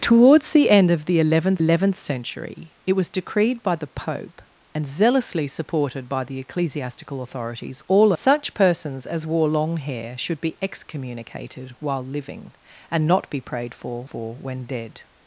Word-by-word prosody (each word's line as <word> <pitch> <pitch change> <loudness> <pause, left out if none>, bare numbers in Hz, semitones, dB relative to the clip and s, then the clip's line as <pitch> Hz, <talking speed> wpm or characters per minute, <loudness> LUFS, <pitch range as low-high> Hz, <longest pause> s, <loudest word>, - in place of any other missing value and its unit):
Towards 265 +6 +8
the 300 -2 +6
end 195 -4 +8
of 165 -3 +1
the 175 -1 +2
eleventh 160 +3 +3
eleventh 165 +4 +2
century, 140 +4 -7
it 190 - +2
was 190 -2 +1
decreed 215 +6 0
by 185 -4 +1
the 155 -2 -7
pope, - - -9 0.3
and 155 -1 -3
zealously 200 - +2
supported 140 -3 -4
by 130 -1 -2
the 130 +1 -9
ecclesiastical 135 -3 -5
authorities 125 +2 -8
all 205 +2 +6
such 285 - +2
persons 160 -9 +1
as 160 +2 -5
wore 160 -1 +1
long 155 +2 0
hair 125 -5 -7
should 150 +5 -3
be 160 - -4
excommunicated 130 - -8
while 140 -4 -3
living, 140 +1 -10 0.4
and 160 -2 +1
not 185 +3 +3
be 140 - -5
prayed 120 -1 -7
for 120 0 -8
for 115 -3 -9
when 130 -1 -8
dead. 120 -3 -8
155 Hz, 160 wpm, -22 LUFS, 130-180 Hz, 0.4 s, Towards